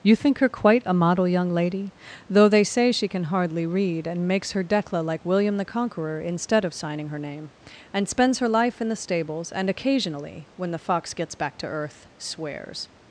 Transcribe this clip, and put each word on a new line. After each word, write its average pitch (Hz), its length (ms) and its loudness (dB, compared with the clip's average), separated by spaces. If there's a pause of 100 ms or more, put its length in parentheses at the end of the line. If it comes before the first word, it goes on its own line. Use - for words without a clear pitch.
"You 208 120 8
think 285 240 0
her 262 100 4
quite 220 380 4
a 185 80 2
model 180 320 4
young 180 260 0
lady, 180 400 -2 (340)
though 208 220 8
they 208 140 6
say 247 280 2
she 220 160 -2
can 180 180 -2
hardly 165 420 0
read, 170 400 -2
and 175 200 -2
makes 190 260 -2
her 190 100 0
decla 180 420 0
like 160 200 -4
William 202 320 2
the 202 80 -2
Conqueror 160 540 -4
instead 175 460 0
of 165 80 -4
signing 151 360 -8
her 147 100 -8
name, 147 320 -10 (420)
and 196 160 -2
spends 254 300 2
her 240 100 0
life 233 320 2
in 226 80 -2
the 226 60 -2
stables, 165 560 -4
and 190 180 -2
occasionally, 175 880 -2
when 180 160 -6
the 165 80 -6
fox - 340 -2
gets - 220 -6
back 147 240 -6
to - 80 -8
earth 151 400 -8 (100)
swears." - 720 -10 (200)